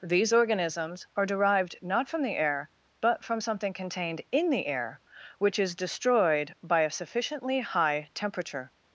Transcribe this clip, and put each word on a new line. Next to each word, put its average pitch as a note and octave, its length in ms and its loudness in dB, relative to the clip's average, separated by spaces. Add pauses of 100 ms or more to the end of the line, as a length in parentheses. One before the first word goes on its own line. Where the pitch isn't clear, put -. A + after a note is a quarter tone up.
These F#3 300 2
organisms F3+ 720 0 (100)
are G3 120 0
derived G3 540 2
not G3 260 -2
from D#4+ 140 -4
the A#3 160 0
air D3 320 -2 (320)
but A#3 200 2
from A3+ 200 -2
something G#3 340 -4
contained F3 560 -6
in E4+ 200 2
the G3+ 180 0
air, C3 340 -4 (380)
which G3+ 200 2
is F#3 160 0
destroyed F3 880 2
by E3 200 4
a D#3 80 2
sufficiently B3+ 720 -4
high D3+ 520 0
temperature." D#3+ 580 -6 (240)